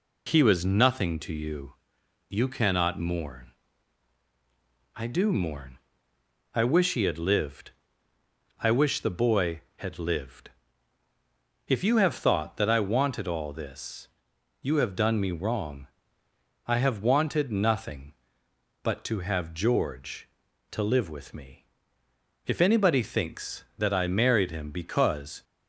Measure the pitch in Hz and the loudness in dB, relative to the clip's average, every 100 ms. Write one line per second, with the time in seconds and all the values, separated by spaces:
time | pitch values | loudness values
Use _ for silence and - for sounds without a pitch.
0 | _ _ - 160 123 87 92 98 127 - | _ _ 0 4 6 4 2 4 4 2
1 | 90 80 - 78 78 73 69 - _ _ | -4 -4 -6 -6 -6 -6 -10 -18 _ _
2 | _ _ _ 101 127 - 104 92 87 87 | _ _ _ -2 -2 0 2 2 0 0
3 | 85 87 73 64 62 _ _ _ _ _ | -2 -2 -4 -10 -18 _ _ _ _ _
4 | _ _ _ _ _ _ _ _ _ - | _ _ _ _ _ _ _ _ _ -8
5 | 120 139 214 135 85 73 65 64 _ _ | -4 0 2 2 0 -4 -12 -18 _ _
6 | _ _ _ _ _ 117 117 170 175 127 | _ _ _ _ _ 0 2 2 2 0
7 | 95 80 87 101 73 - - _ _ _ | 0 0 2 2 0 -8 -20 _ _ _
8 | _ _ _ _ _ _ 113 120 147 - | _ _ _ _ _ _ 0 2 2 0
9 | 110 87 120 107 87 80 _ _ 95 82 | -4 0 2 4 2 -2 _ _ -8 -4
10 | 85 80 67 - - _ _ _ _ _ | -2 -2 -2 -18 -20 _ _ _ _ _
11 | _ _ _ _ _ _ _ 131 196 233 | _ _ _ _ _ _ _ 0 2 4
12 | 185 - 135 87 78 - 104 113 98 120 | 2 2 2 2 -2 -2 2 2 2 0
13 | 139 117 90 82 76 76 71 67 - - | 0 -2 -4 -4 -4 -6 -10 -10 -14 -16
14 | - _ _ _ _ _ 131 151 113 92 | -20 _ _ _ _ _ -2 0 0 2
15 | 110 113 95 85 98 117 78 69 69 _ | 2 2 0 -2 -2 -2 -4 -8 -14 _
16 | _ _ _ _ _ _ - 120 135 107 | _ _ _ _ _ _ -2 2 2 2
17 | 107 139 156 156 139 101 110 107 - 71 | 2 2 2 -2 0 2 2 0 -4 -12
18 | 69 _ _ _ _ _ _ _ 113 101 | -14 _ _ _ _ _ _ _ -4 -4
19 | - 107 87 92 82 80 107 117 76 65 | -4 -4 -2 -2 -4 -2 0 2 -2 -6
20 | - - - _ _ _ _ - 104 127 | -14 -14 -16 _ _ _ _ -4 0 0
21 | 92 73 - 80 65 - _ _ _ _ | 0 -10 -12 -14 -14 -20 _ _ _ _
22 | _ _ _ _ - 110 185 220 196 139 | _ _ _ _ -6 2 4 4 4 2
23 | 110 113 82 - - - _ - 104 95 | 0 -2 -2 -6 -12 -14 _ -2 0 2
24 | 90 95 123 117 90 80 76 73 - - | 2 2 4 2 2 -2 -6 -8 -4 0
25 | 120 76 73 - _ _ | 0 0 -8 -16 _ _